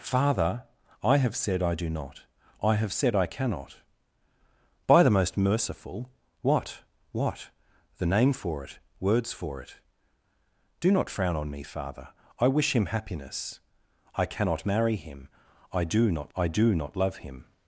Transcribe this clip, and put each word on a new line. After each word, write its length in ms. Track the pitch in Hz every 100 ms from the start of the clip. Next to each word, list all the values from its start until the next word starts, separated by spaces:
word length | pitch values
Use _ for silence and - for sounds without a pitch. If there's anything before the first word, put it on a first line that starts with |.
"Father! 640 | - 127 143 110 85 113 - _ _ _
I 140 | 107 139
have 180 | 123
said 280 | - - 92
I 120 | 87
do 140 | 85 85
not... 360 | 78 67 - _ _ _ _
I 140 | 107
have 160 | 107 107
said 240 | - 127
I 120 | 107 87
cannot..." 500 | - 131 78 - - _ _ _ _ _ _ _ _ _ _
"By 180 | - 156
the 60 | 143
most 280 | 101 90 -
merciful! 720 | 98 110 - - - 92 127 _ _ _
what? 420 | 127 147 - - _ _ _
what? 380 | 110 135 - - _ _ _ _ _
the 80 |
name 280 | 87 98 131
for 300 | 139 90 73
it, 160 | 69 - _ _
words 320 | 95 117 120
for 300 | - 82 67
it!" 140 | 64 - _ _ _ _ _ _ _ _ _ _
"Do 120 | 180
not 180 | 196 -
frown 260 | - 92
on 140 | 80 76
me, 140 | 71
father. 460 | 71 - 69 65 67 _ _ -
I 80 | 127
wish 260 | 139 143
him 120 | 120 101
happiness. 760 | 110 - 80 69 - - - _ _ _ _ _
I 100 | -
cannot 400 | 90 - 98 80
marry 300 | 101 104 117 104
him. 320 | 73 69 67 _ _ _ _
I 140 | 90
do 260 | 85 104 113
not 220 | 78 73
I 140 | - 87
do 260 | 92 113
not 220 | 90 71 95
love 220 | 95 -
him." 280 | 73 65 64 _